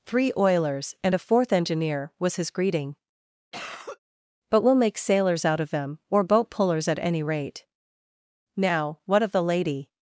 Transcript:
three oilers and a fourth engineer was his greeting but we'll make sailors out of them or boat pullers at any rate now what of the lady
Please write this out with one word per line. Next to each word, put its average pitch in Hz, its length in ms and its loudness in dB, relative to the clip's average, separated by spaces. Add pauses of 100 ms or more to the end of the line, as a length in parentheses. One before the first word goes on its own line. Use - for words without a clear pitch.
three 254 320 0
oilers 165 640 0
and 185 120 2
a 190 40 0
fourth 240 340 2
engineer 160 640 -2
was 180 180 -2
his 170 140 -4
greeting 165 460 -2 (1500)
but 214 120 4
we'll 254 140 6
make 233 220 2
sailors 190 480 0
out 160 140 2
of 151 100 -4
them 147 300 -6 (100)
or 202 140 2
boat 220 260 2
pullers 170 380 0
at 160 100 0
any 170 240 -2
rate 151 440 -6 (920)
now 165 500 -2
what 202 160 2
of 208 100 -2
the 190 120 2
lady 170 460 -2 (160)